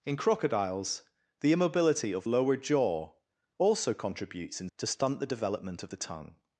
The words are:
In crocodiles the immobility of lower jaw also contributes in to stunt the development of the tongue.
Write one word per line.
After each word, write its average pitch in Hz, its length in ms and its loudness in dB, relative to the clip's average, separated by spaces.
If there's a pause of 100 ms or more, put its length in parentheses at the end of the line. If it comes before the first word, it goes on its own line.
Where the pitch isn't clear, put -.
In 143 140 -2
crocodiles 101 840 0 (380)
the 147 120 6
immobility 165 580 2
of 92 140 -4
lower 131 320 4
jaw 107 600 0 (420)
also 190 380 2
contributes - 680 -8
in 92 160 -8
to - 80 -4
stunt 135 340 -2
the 139 80 -4
development 101 560 -4
of 92 100 -12
the 95 60 -8
tongue. 80 380 -12 (240)